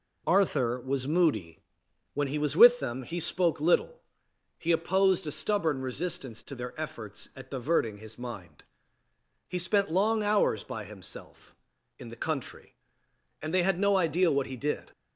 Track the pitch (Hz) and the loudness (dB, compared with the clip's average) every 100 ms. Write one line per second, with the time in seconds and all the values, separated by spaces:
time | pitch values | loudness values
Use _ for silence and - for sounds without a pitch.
0 | _ _ - 185 196 147 120 123 131 135 | _ _ 2 2 4 0 0 -2 -2 -2
1 | 127 170 170 113 82 - _ _ _ _ | 0 4 4 2 -8 -20 _ _ _ _
2 | _ 139 143 147 147 160 240 240 131 123 | _ -4 -2 0 0 8 8 8 -6 -6
3 | 123 175 - - 175 139 156 156 87 - | -6 -2 -2 2 0 2 2 2 0 -14
4 | _ _ _ _ _ _ 160 165 - 190 | _ _ _ _ _ _ 0 0 0 2
5 | 196 185 156 - - 208 160 135 131 113 | 4 2 0 -2 0 0 0 -2 -4 -2
6 | 175 - 127 110 - 120 123 - 160 - | -2 -2 -4 -8 -8 -8 -8 -6 -8 -6
7 | 107 - - 135 131 131 120 160 117 101 | -10 -6 -8 -8 -8 -8 0 0 0 -6
8 | 107 - 123 104 85 - - _ _ _ | -10 -6 -6 -8 -12 -20 -20 _ _ _
9 | _ _ _ _ _ 180 - 208 165 170 | _ _ _ _ _ -4 2 0 2 0
10 | 214 220 208 214 147 107 - 117 101 101 | 2 0 2 4 2 0 -6 -8 -6 -8
11 | - 110 85 - - _ _ _ _ _ | -6 -6 -10 -20 -20 _ _ _ _ _
12 | 120 117 160 147 - 80 - _ _ _ | -12 -6 -2 -2 -2 -10 -18 _ _ _
13 | _ _ _ _ 156 180 180 180 202 196 | _ _ _ _ -2 0 0 0 2 2
14 | 165 156 180 139 123 127 143 110 - _ | 0 2 2 2 -2 -4 -2 -4 -8 _
15 | _ | _